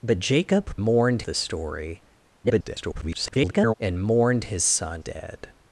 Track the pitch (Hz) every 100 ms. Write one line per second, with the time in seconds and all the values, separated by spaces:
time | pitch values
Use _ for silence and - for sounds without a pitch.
0 | 117 98 - 139 185 202 - - 107 120
1 | 120 120 - 76 - 82 80 76 80 85
2 | _ _ _ _ - 110 - - - -
3 | 80 - - 131 110 202 226 - 101 90
4 | 101 117 120 123 - 90 - - 82 82
5 | - 80 - - - _ _